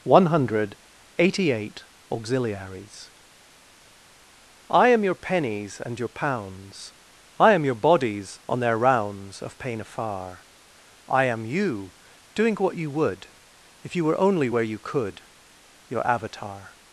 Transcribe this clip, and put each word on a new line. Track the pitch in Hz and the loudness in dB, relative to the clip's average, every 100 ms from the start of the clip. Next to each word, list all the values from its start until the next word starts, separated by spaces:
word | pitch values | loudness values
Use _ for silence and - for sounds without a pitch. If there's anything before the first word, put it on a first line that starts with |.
One | 131 156 175 | 8 8 8
hundred | 160 120 107 104 - - - - - | 4 2 0 -2 -6 -20 -20 -12 0
eighty | 180 190 175 | 2 2 0
eight | 113 104 - - - - | 0 -4 -12 -20 -20 -10
AUXILIARIES | 120 110 131 117 98 95 95 104 - - - - - - - - - - - - - - - - - - | -8 -4 -2 -2 -6 -10 -14 -16 -20 -20 -20 -20 -20 -20 -20 -20 -20 -20 -20 -20 -20 -20 -20 -20 -20 0
I | 165 233 | 4 6
am | 233 | 4
your | 202 | 2
pennies | 175 - 185 131 104 101 - | -2 -2 -2 -2 -4 -8 -10
and | - 117 | -10 -6
your | 117 | -8
pounds; | - 151 123 98 95 98 - - - - - - - | -4 -4 -4 -8 -14 -18 -18 -20 -20 -20 -20 -20 4
I | 196 | 6
am | 190 | 6
your | 139 | 2
bodies | 113 147 170 120 101 95 - - | 2 4 4 2 -4 -10 -14 -4
on | 127 | 0
their | 120 113 | 2 4
rounds | 123 127 104 101 98 - | 4 4 0 -8 -16 -14
Of | - - | -14 -10
pain | 131 113 | -10 -8
afar; | 101 - 113 98 92 90 - - - - - - - | -10 -8 -6 -6 -10 -14 -20 -20 -20 -20 -20 -20 -2
I | 131 | 0
am | 131 113 | 2 -2
you, | 110 160 202 107 95 - - - - | -4 -2 -2 -4 -10 -18 -20 -20 -10
doing | - 226 | -2 0
what | 208 190 185 | 2 -2 -2
you | 156 | -6
would | 143 131 92 - - - - - - | -2 -2 -4 -14 -20 -20 -20 -20 -20
If | - | -8
you | 180 | -2
were | 156 160 | 0 2
only | 196 185 127 | 2 2 0
where | 117 | 0
you | 113 107 | -2 -6
could, | - 147 101 - - - - - - - - | -4 -4 -4 -10 -20 -20 -20 -20 -20 -20 -8
Your | 117 - | -4 -2
avatar. | 120 110 - 104 98 98 - - | -2 -4 -12 -14 -14 -18 -20 -20